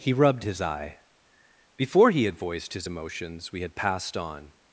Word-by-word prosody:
He 130 - +2
rubbed 135 -2 +5
his 100 -3 -4
eye. 75 -2 -5 0.8
Before 130 0 +7
he 135 - +3
had 100 -5 -1
voiced 85 -1 -7
his 95 -2 -6
emotions 85 0 -9
we 90 -2 -7
had 90 -1 -8
passed 95 -2 -2
on. 75 -5 -8
90 Hz, 180 wpm, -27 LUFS, 80-100 Hz, 0.8 s, Before